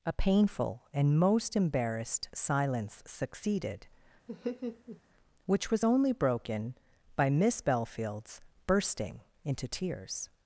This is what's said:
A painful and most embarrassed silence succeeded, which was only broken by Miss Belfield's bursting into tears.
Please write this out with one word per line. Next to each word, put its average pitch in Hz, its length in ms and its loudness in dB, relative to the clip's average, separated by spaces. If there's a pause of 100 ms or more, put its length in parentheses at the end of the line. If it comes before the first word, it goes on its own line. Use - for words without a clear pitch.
A 160 100 -4
painful 190 680 2 (100)
and 143 280 4
most 202 360 2
embarrassed 120 760 -2
silence 135 720 -2
succeeded, 143 800 -6 (1600)
which 190 240 -2
was 220 160 0
only 262 300 4
broken 120 640 -2 (380)
by 139 140 4
Miss 170 320 2
Belfield's 110 800 -4 (280)
bursting 185 500 0 (260)
into 131 220 -4
tears. - 600 -8 (160)